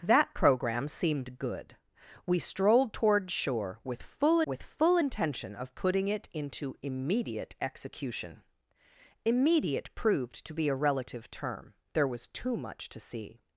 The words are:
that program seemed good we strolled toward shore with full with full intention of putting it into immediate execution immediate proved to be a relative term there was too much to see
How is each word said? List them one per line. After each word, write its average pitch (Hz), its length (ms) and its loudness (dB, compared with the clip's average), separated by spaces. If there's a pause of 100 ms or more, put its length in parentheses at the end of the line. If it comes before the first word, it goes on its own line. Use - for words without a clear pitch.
that 220 300 4
program 131 540 2
seemed 135 500 -2
good 104 380 -6 (500)
we 180 140 2
strolled 220 520 2
toward 208 380 2
shore 107 540 -2
with 123 180 -6
full 330 440 2
with 135 160 -4
full 349 380 2
intention 156 580 -2
of 127 200 -8
putting 190 320 0
it 208 260 -4
into 147 480 -6
immediate 131 800 -2
execution 101 800 -6 (800)
immediate 240 720 2
proved 151 500 0
to 151 120 -10
be 156 120 0
a 135 80 2
relative 135 540 -2
term - 460 -8 (180)
there 147 140 4
was 123 180 -4
too 247 320 -4
much 117 320 -8
to - 100 -12
see - 400 -8 (160)